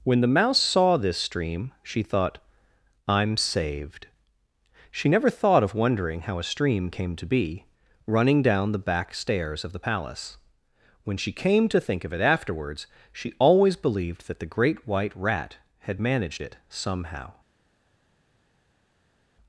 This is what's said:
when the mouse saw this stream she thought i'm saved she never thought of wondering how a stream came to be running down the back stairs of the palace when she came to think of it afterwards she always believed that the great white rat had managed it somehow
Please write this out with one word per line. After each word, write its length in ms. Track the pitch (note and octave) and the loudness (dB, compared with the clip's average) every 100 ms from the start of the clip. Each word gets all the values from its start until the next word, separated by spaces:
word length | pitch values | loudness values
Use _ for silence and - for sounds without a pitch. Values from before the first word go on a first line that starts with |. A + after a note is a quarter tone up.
when 180 | C3 B2 | 2 2
the 60 | B2 | 4
mouse 300 | D3 A#3 C4+ | 4 2 0
saw 400 | - F#3+ F#3 E3+ | 2 4 4 4
this 220 | G2 E2+ | 0 -2
stream 540 | - F2+ E2 E2 B2+ _ | -4 -4 -4 -4 -8 _
she 180 | - A#2 | -6 -4
thought 380 | G2+ G2+ F2+ - _ _ _ _ _ _ - | 0 0 0 -4 _ _ _ _ _ _ 0
i'm 300 | G2+ G#2 A2 | 2 2 0
saved 720 | - G2 D#2 D2 C#2+ - - _ _ _ _ _ _ _ - | 0 -2 -2 -6 -10 -14 -20 _ _ _ _ _ _ _ -16
she 180 | - C#3 | -2 2
never 220 | G3 B3+ | 4 4
thought 320 | - G#3+ F3 | 2 4 6
of 140 | G2+ | 4
wondering 460 | A2 A#2 A2+ F2 E2 | 2 2 2 -2 -4
how 180 | E2+ F2+ | -4 -4
a 40 | |
stream 460 | - - C#3+ G#2 F2+ | -4 -2 0 0 -2
came 260 | - F2+ E2+ | -4 -6 -6
to 80 | E2+ | -2
be 400 | C3 E2+ E2+ _ _ _ _ - | 0 0 -6 _ _ _ _ 0
running 340 | A2 B2 D3 | 2 6 6
down 300 | B2 G2 G2+ | 6 4 2
the 140 | G#2 | -2
back 280 | F#2+ F2 - | 0 -2 -4
stairs 500 | - - G2+ D#2 D2+ | -8 -4 -2 -2 -6
of 100 | F2 | -8
the 120 | F#2+ | -8
palace 540 | - G#2+ C2+ - - - _ _ _ _ _ _ | -4 -4 -6 -12 -16 -18 _ _ _ _ _ _
when 140 | - G2 | -6 -4
she 160 | - | -6
came 340 | - F#3 G#3 A3+ | -4 0 2 2
to 120 | F#3 | 0
think 240 | - F#2 | 0 -6
of 80 | E2 | -6
it 80 | E2+ | -2
afterwards 680 | A#2 D#3 - D#2+ D2 D2+ - _ _ | 0 0 -2 -8 -8 -10 -14 _ _
she 220 | - - - | -12 -12 2
always 360 | C3+ F#3 G3 | 4 6 4
believed 540 | F3+ C#3+ G2 F2 E2 - | 2 -2 -2 -4 -8 -12
that 100 | F2 | -12
the 160 | E2 | -8
great 320 | - C3 - A2 | 0 0 0 -4
white 280 | G2 G2+ F2+ | -4 -4 -4
rat 400 | G2 G2 - - _ _ | -4 -4 -6 -18 _ _
had 220 | - G2+ | -10 -4
managed 440 | A2+ C3 F2 - | -2 -2 -4 -8
it 160 | D2 - _ | -12 -14 _
somehow 680 | - - F#2 D#2+ D2+ B1+ - _ _ _ _ _ _ _ _ _ _ _ _ _ _ _ _ _ _ _ _ | -8 -6 -6 -6 -12 -14 -20 _ _ _ _ _ _ _ _ _ _ _ _ _ _ _ _ _ _ _ _